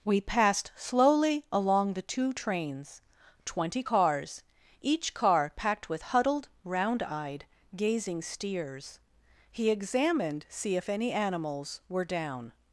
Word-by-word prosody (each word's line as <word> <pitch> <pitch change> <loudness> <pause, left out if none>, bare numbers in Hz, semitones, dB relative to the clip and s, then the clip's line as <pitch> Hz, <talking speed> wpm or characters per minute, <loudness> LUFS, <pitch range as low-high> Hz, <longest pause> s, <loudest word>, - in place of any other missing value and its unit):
We 205 -1 +3
passed 205 0 +3
slowly 295 +4 +4
along 195 0 +3
the 185 - -5
two 260 +7 -1
trains, 155 - -5 0.4
twenty 175 +10 -2
cars, 180 - +2 0.4
each 315 +3 0
car 165 -9 +4
packed 210 -2 -2
with 160 +9 -6
huddled, 275 +3 +3 0.2
round 190 +6 0
eyed, 145 -2 -7 0.3
gazing 210 -4 -1
steers. 165 -7 -7 0.5
He 225 -2 +1
examined 215 - 0
see 195 -4 -2
if 180 - -4
any 220 +4 -1
animals 160 -9 -3
were 185 0 -2
down. 150 -10 -5
200 Hz, 125 wpm, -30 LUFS, 165-235 Hz, 0.5 s, slowly